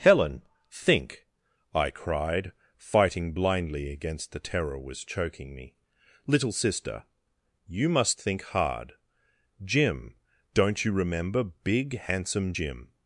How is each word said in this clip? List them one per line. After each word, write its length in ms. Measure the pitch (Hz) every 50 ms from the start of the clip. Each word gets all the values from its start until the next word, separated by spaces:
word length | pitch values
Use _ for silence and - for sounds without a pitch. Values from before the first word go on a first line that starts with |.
"Helen, 400 | - - 202 143 87 73 67 - - _ _ _ _ _
think!" 560 | - - - - 160 90 65 - - - _ _ _ _ _ _ _ _ _ _ -
I 160 | 80 73 71
cried, 600 | - - - 87 82 73 76 80 85 92 95 92 _ _ _ _ _
fighting 580 | _ - - - 107 101 90 - 90 85 85 78
blindly 580 | 87 92 95 95 92 87 80 73 71 71 71
against 400 | 71 69 - 82 80 - - -
the 80 | - 76
terror 400 | - - - 90 80 73 69 67
was 260 | 65 67 67 - -
choking 480 | - - 98 87 80 - - 69 67 69
me. 220 | 65 65 - _ _ _ _ _ _ _ _ _ _ _
"Little 260 | - 143 143 131 113
sister. 520 | 98 - - 110 90 - _ 65 53 53 - _ _ _ _ _ _ _ _ _ _ _ _
You 200 | - 82 95 135
must 320 | 165 175 139 113 - - -
think 220 | - 104 95 95
hard. 520 | - - - 95 85 71 60 57 60 - - _ _ _ _ _ _ _ _ _ _ _ _ _ 98
Jim. 520 | 95 127 147 151 117 76 65 60 57 - _ _ _ _ _ _ _ _
Don't 300 | 107 98 101 104 - -
you 80 | 110
remember 500 | 101 95 90 87 85 85 85 92 104 127
big 560 | 120 92 - _ _ 95 104 123 135 143 123 -
handsome 540 | - - 92 95 90 - - 104 95 92
Jim?" 400 | 87 - 82 71 64 60 62 _ _ _ _